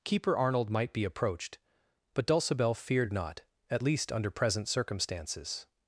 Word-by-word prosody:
Keeper 205 -3 +2
Arnold 125 -3 +2
might 110 +2 0
be 110 - 0
approached; 95 - -3 0.5
but - - 0
Dulcibel 155 -7 +3
feared 125 -2 +1
not 90 -6 -5 0.3
at 120 0 0
least 145 +2 +1
under 110 -2 -1
present 105 -1 +1
circumstances. 95 -9 -2
115 Hz, 145 wpm, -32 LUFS, 105-130 Hz, 0.5 s, Dulcibel